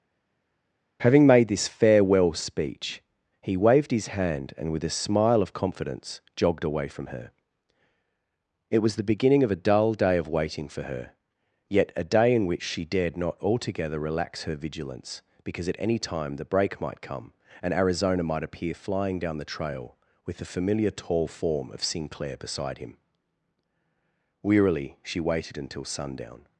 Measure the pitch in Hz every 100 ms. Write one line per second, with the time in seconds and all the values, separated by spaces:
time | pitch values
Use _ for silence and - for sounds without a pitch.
0 | _ _ _ _ _ _ _ _ _ _
1 | 120 143 143 123 113 98 - - 110 107
2 | 95 95 87 - - - 73 52 - -
3 | _ _ _ _ - 92 110 139 147 120
4 | - 98 90 71 67 - 80 80 78 -
5 | - 104 110 117 92 - 95 - 69 62
6 | - - _ - 92 78 82 76 71 -
7 | 67 64 58 _ _ _ _ _ _ _
8 | _ _ _ _ _ _ _ 113 107 104
9 | 104 104 131 143 123 90 104 104 110 107
10 | 95 90 76 78 78 - 71 - 69 64
11 | 62 _ _ _ _ _ _ 101 87 -
12 | 85 110 120 123 92 87 - - 80 95
13 | 85 78 85 - 95 120 - 98 80 78
14 | 76 80 - - - 76 78 73 69 60
15 | - - _ _ - 92 87 - 107 117
16 | - 85 73 71 73 95 98 - 73 -
17 | - 67 58 _ _ - 90 85 95 87
18 | 95 90 82 78 78 - 85 76 - 98
19 | 98 92 85 78 71 - 78 69 60 _
20 | _ _ - 90 82 92 92 107 104 -
21 | - 85 78 - 82 76 64 - - 87
22 | 76 - 73 65 - - 69 65 58 -
23 | _ _ _ _ _ _ _ _ _ _
24 | _ _ _ _ 101 104 98 78 67 _
25 | - 90 80 82 - 76 67 73 67 -
26 | 71 65 60 60 _